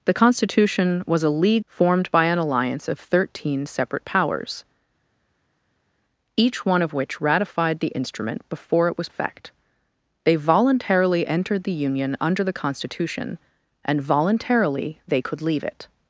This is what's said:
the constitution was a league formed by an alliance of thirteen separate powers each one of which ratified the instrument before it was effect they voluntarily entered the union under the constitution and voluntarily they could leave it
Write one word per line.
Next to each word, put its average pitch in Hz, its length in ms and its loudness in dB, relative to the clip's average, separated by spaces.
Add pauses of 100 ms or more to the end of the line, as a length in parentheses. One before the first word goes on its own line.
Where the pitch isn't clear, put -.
the 185 80 2
constitution 202 920 2
was 165 160 0
a 156 80 2
league 202 380 2
formed 180 460 0
by 165 140 4
an 175 120 2
alliance 127 480 -2
of - 120 -4
thirteen 143 680 -2
separate - 400 -4
powers - 600 -4 (1700)
each 240 280 2
one 180 200 2
of 151 100 -4
which 135 260 -4
ratified 160 600 0
the - 140 -2
instrument 123 540 -6
before 170 400 0
it 170 120 -4
was 170 100 -8
effect - 460 -8 (720)
they 165 120 4
voluntarily 185 920 2
entered 185 380 -2
the 175 160 -4
union 135 400 -2
under 190 240 0
the 185 80 0
constitution - 840 -6 (500)
and 147 140 0
voluntarily 160 1040 0
they 131 140 0
could 147 180 -8
leave 156 240 -2
it - 240 -10 (220)